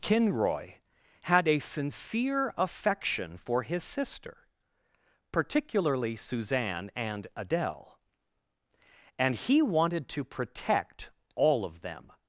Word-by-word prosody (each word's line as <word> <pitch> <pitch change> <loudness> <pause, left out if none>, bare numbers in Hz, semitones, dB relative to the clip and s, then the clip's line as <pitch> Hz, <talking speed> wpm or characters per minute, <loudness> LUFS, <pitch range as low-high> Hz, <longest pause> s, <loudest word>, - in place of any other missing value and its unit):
Kinroy 220 0 +2 0.5
had 180 -1 +5
a 150 -1 +5
sincere 240 - -2
affection 185 - 0
for 120 +5 -1
his 175 0 -3
sister, 290 - -6 0.8
particularly 155 - +1
Suzanne 110 -5 -2
and 105 -4 -4
Adele, - - -3 1.2
and 130 0 +3
he 275 - +4
wanted 170 - +2
to 145 - -3
protect - - -3 0.2
all - - +4
of 85 +1 -12
them. - - -11
155 Hz, 100 wpm, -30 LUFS, -, 1.2 s, had